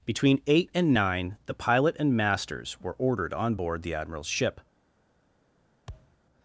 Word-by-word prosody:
Between 135 +3 +3
eight 160 +5 +4
and 170 -6 +4
nine 95 -3 0
the - - -7
pilot 130 +7 +2
and 145 -4 +2
masters 105 -3 -1
were - - -8
ordered 130 -1 -1
on 115 0 -1
board 85 -4 -4
the 85 -1 -6
admiral's 80 -1 -8
ship. - - -1
115 Hz, 140 wpm, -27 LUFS, 90-135 Hz, -, eight